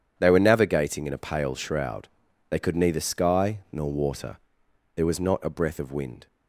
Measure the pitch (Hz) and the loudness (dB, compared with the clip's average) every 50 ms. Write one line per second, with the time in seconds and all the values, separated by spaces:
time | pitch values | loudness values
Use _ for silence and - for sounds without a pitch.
0 | _ _ _ _ 92 90 90 92 98 107 113 113 110 82 87 78 73 71 - 76 | _ _ _ _ 4 6 6 8 8 6 6 6 4 2 2 0 0 -2 -4 -6
1 | 73 71 69 67 - - 78 76 73 67 67 - - - 78 76 69 62 53 50 | -6 -6 -8 -8 -8 -6 -4 -4 -2 -4 -4 -8 -6 -4 -4 -4 -4 -4 -8 -10
2 | - _ _ _ _ _ _ _ _ _ - 80 - 92 80 85 90 87 80 78 | -14 _ _ _ _ _ _ _ _ _ -6 -2 -2 -2 0 2 2 2 2 0
3 | - - - - 90 87 90 92 98 104 110 101 - _ - 76 76 73 73 73 | -4 -6 -2 0 2 2 4 2 0 0 -4 -8 -14 _ -8 -6 -4 -4 -2 -2
4 | 71 71 69 - - 57 52 _ _ _ _ _ _ _ _ _ _ _ _ - | -2 -2 -2 -6 -12 -14 -14 _ _ _ _ _ _ _ _ _ _ _ _ -2
5 | 80 82 82 82 90 92 95 - - 80 73 - 85 78 76 - 73 64 69 71 | 0 0 0 0 0 0 0 0 -2 -8 -2 -2 -2 -2 -2 -6 -10 -8 -6 -8
6 | 69 62 58 - - _ _ _ _ | -8 -8 -12 -16 -20 _ _ _ _